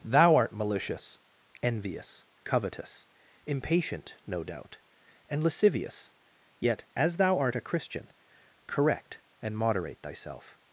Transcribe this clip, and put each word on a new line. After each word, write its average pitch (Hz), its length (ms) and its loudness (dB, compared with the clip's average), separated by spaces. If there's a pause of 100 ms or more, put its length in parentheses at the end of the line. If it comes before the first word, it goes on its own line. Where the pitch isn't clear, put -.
Thou 151 320 8
art 117 180 4
malicious, 104 640 -4 (420)
envious, 104 640 -4 (180)
covetous, - 600 -2 (400)
impatient, 143 680 -2 (100)
no 87 200 -4
doubt, 82 340 -12 (480)
and 147 160 -2
lascivious, 160 720 0 (440)
yet 117 280 0 (100)
as 170 220 0
thou 185 200 4
art 127 200 0
a 113 40 -2
Christian, - 480 -6 (560)
correct - 540 0 (220)
and 107 160 -4
moderate 101 440 0
thyself. - 580 -12 (140)